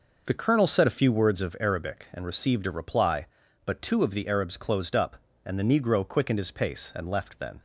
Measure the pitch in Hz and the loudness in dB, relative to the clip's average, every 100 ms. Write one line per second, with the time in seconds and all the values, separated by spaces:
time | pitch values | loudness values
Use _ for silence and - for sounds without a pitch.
0 | _ _ - 135 - 226 185 - 143 - | _ _ -6 -2 2 4 4 4 4 4
1 | 135 110 107 95 92 - 107 92 76 - | 2 4 2 2 -4 -2 -2 -2 -4 -12
2 | - - 90 - 135 120 92 82 - 117 | -16 -10 -4 -2 0 0 -2 -6 -4 2
3 | 95 76 - _ _ _ - - - 233 | 2 0 -6 _ _ _ -8 -6 -2 0
4 | 139 98 98 101 90 - - 101 87 117 | 0 0 0 0 -2 -6 -2 -2 0 -2
5 | 92 - _ _ - 95 104 151 120 107 | -2 -6 _ _ -6 -2 2 2 2 0
6 | 95 - 135 107 95 - 107 69 - - | 2 -2 0 -2 -4 -4 -4 -4 -8 -8
7 | 85 98 - - 62 50 | -4 -4 -6 -12 -12 -10